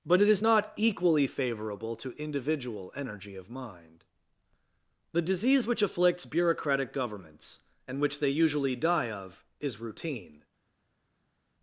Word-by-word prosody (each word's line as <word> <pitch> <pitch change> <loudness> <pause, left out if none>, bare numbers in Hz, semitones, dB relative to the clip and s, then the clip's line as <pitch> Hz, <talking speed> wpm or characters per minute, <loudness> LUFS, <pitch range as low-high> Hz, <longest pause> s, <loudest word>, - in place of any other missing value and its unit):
But 180 +3 +4
it 205 - +6
is 210 -1 +5
not 215 -1 +3
equally 175 -9 +3
favorable 115 -4 -4
to 125 +2 -8
individual 140 -9 -4
energy 105 -8 -8
of 95 +1 -13
mind. 90 -11 -12 1.1
The 170 - +1
disease 225 +9 +4
which 240 -2 +1
afflicts 180 -2 +2
bureaucratic 150 -5 0
governments, 105 - -7 0.3
and 135 +3 -5
which 145 0 0
they 145 - +1
usually 145 -3 +1
die 160 -3 +1
of, 95 -3 -11 0.2
is 135 -7 -4
routine. 115 - -6
140 Hz, 130 wpm, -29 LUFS, 110-170 Hz, 1.1 s, it